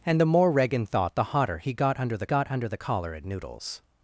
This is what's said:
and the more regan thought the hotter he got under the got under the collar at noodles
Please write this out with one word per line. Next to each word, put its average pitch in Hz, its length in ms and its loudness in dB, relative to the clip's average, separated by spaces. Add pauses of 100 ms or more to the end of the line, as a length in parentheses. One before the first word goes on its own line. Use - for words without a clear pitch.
and 160 140 2
the 165 60 6
more 170 260 6
regan 131 340 2
thought 95 300 0
the 117 100 2
hotter 113 340 -2
he 131 140 -6
got 135 280 -2
under 120 160 -2
the 98 100 -6
got 139 280 0
under 120 160 -4
the 98 100 -6
collar 87 380 -4
at 78 100 -12
noodles 71 580 -10 (220)